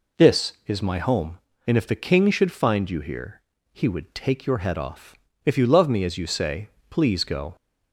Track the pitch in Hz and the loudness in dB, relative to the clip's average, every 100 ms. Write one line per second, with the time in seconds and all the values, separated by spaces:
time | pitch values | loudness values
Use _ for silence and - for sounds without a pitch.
0 | _ - 160 - - _ - 101 98 90 | _ 6 6 6 -6 _ -8 -4 -2 -2
1 | 92 120 78 85 _ _ - 117 - - | -2 -2 -2 -12 _ _ 0 0 0 -6
2 | - 180 202 - 185 - 127 104 92 85 | 2 2 4 2 -2 0 0 0 -2 -6
3 | 76 64 65 - _ _ _ - 131 87 | -8 -10 -12 -16 _ _ _ -4 -4 -4
4 | - - - 135 - 123 92 80 67 - | -10 -8 -4 -4 -4 -4 -2 -4 -6 -10
5 | - _ _ _ - 135 120 165 160 110 | -20 _ _ _ -2 0 4 4 4 0
6 | 90 87 82 - 80 78 107 _ _ - | -2 -4 -8 -4 -4 -6 -12 _ _ -2
7 | 147 90 - 73 69 - _ _ _ | 0 0 -4 -6 -8 -16 _ _ _